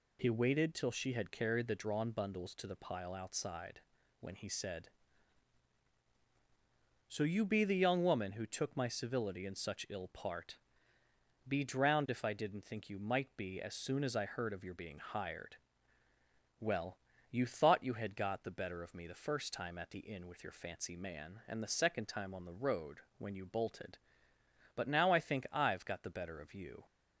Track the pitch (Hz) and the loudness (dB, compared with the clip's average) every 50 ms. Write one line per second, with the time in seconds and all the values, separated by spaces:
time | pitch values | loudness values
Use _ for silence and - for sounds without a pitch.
0 | _ _ _ - - 123 113 113 120 127 139 151 160 160 - - - 123 - - | _ _ _ 0 2 2 4 4 4 4 6 6 4 2 2 0 0 0 0 0
1 | - 135 123 117 98 - - - 117 110 113 120 120 117 107 - - 107 104 107 | -2 0 0 0 -2 -2 0 0 2 4 4 2 2 2 -2 0 2 0 2 2
2 | 113 117 110 110 101 98 95 90 87 90 - - - 98 95 _ - - 92 90 | 2 0 0 0 -2 0 -2 -4 -6 -6 -6 -8 -8 -8 -8 _ -6 -6 -4 -4
3 | 90 87 92 95 92 95 - - - 101 85 85 87 95 - - _ _ _ _ | -4 -4 -4 -6 -6 -4 -4 -4 -4 -2 -6 -6 -8 -8 -12 -14 _ _ _ _
4 | _ _ _ _ - - 95 - - 98 - - - 95 87 82 - - _ _ | _ _ _ _ -10 -10 -8 -8 -6 -6 -4 -4 -2 -4 -4 -6 -8 -12 _ _
5 | _ _ _ _ _ _ _ _ _ _ _ _ _ _ _ _ _ _ _ _ | _ _ _ _ _ _ _ _ _ _ _ _ _ _ _ _ _ _ _ _
6 | _ _ _ _ _ _ _ _ _ _ _ _ _ _ _ _ _ _ _ _ | _ _ _ _ _ _ _ _ _ _ _ _ _ _ _ _ _ _ _ _
7 | _ _ - - 147 151 170 208 226 190 220 214 214 196 196 185 185 180 180 180 | _ _ 0 2 2 2 4 2 2 4 4 4 6 4 6 6 6 6 6 6
8 | 175 180 160 117 104 95 95 113 113 - - - 151 - - 143 123 117 - - | 6 6 6 6 4 0 -2 -4 -4 -4 0 -2 -2 0 2 0 0 0 0 -2
9 | - 117 127 127 110 98 90 90 95 98 98 - - 104 95 - - - 101 98 | -2 0 0 2 2 0 -2 -4 -6 -6 -4 -2 -2 -2 -2 -4 -6 -6 -4 -6
10 | 92 - - - - 98 87 85 - - - _ _ _ _ _ _ _ _ _ | -6 -8 -10 -6 -4 -2 -2 -2 -6 -10 -18 _ _ _ _ _ _ _ _ _
11 | _ _ _ _ _ _ _ _ _ 127 139 143 143 127 - 131 135 143 151 151 | _ _ _ _ _ _ _ _ _ 0 0 0 0 0 2 4 6 6 8 6
12 | 143 131 120 - - 110 104 104 110 101 101 104 - - 113 107 - - 104 98 | 4 2 0 0 0 -2 0 0 -4 -4 -4 -8 -8 -6 -8 -8 -6 -6 -8 -6
13 | 101 107 123 135 135 - _ - 104 92 92 - - 107 - - - - 135 139 | 0 2 2 2 2 -2 _ -6 -6 -4 -4 -4 -6 -4 -6 -4 -2 0 0 0
14 | 143 131 113 113 101 - - - 120 110 101 92 98 90 90 - 87 82 71 73 | 0 2 0 0 -2 -2 -2 -2 -2 -2 -2 -4 -6 -10 -8 -8 -8 -10 -10 -12
15 | - - - 107 98 85 80 - - - - - _ _ _ _ _ _ _ _ | -12 -4 -4 -2 -2 -2 -4 -6 -10 -14 -16 -20 _ _ _ _ _ _ _ _
16 | _ _ _ _ _ _ _ _ _ _ _ _ 113 110 101 87 82 92 - _ | _ _ _ _ _ _ _ _ _ _ _ _ 0 0 0 0 0 -4 -10 _
17 | _ _ _ - _ _ - 120 123 117 - - 151 156 180 - - 131 120 110 | _ _ _ -20 _ _ 0 0 0 0 4 6 8 8 8 8 4 -2 -2 -2
18 | 113 101 98 - 104 98 98 - - - 87 - 95 90 87 85 85 - - 90 | -4 -4 -2 0 0 0 0 -2 -6 -10 -4 -4 -4 -4 -2 -6 -8 -8 -10 -10
19 | 85 85 90 - - - 147 143 - - - - - 87 87 85 85 - - 101 | -10 -10 -10 -6 -2 -2 -2 -2 -2 -6 -4 -4 -6 -6 -4 -6 -8 -6 -8 -10
20 | - - 110 92 87 87 87 - - 92 - - - 85 82 - - - 87 85 | -8 -8 -8 -8 -8 -10 -12 -10 -12 -12 -10 -8 -8 -8 -6 -6 -6 -6 -6 -6
21 | 92 95 85 73 76 80 95 110 - - 113 113 110 - - - 165 170 - 123 | -6 -6 -6 -8 -10 -10 -12 -16 -10 -6 -4 -4 -2 -2 2 2 2 2 2 -2
22 | 107 - - 107 98 95 95 92 87 87 85 95 131 139 117 87 80 71 73 - | -6 -4 -4 -6 -4 -4 -6 -8 -8 -10 -8 -2 0 0 2 0 -2 -8 -12 -14
23 | - _ _ _ - 101 98 95 95 90 - 113 113 107 - - - 90 - - | -18 _ _ _ -8 -6 -6 -6 -8 -4 0 0 0 0 -2 -8 -14 -14 -16 -20
24 | _ _ _ _ _ _ _ _ _ _ _ _ - - _ - - 127 147 151 | _ _ _ _ _ _ _ _ _ _ _ _ -20 -8 _ -2 0 2 4 6
25 | 170 190 180 165 - - 147 131 117 - - 143 147 123 98 92 - - 98 - | 6 8 6 6 4 2 0 0 0 0 2 4 4 4 4 2 0 -4 -4 -4
26 | - 98 - 92 90 82 80 73 76 - - 98 90 69 60 - - _ _ _ | -4 -6 -4 -4 -4 -4 -6 -10 -10 -10 -10 -10 -10 -10 -10 -14 -16 _ _ _
27 | _ _ _ _ | _ _ _ _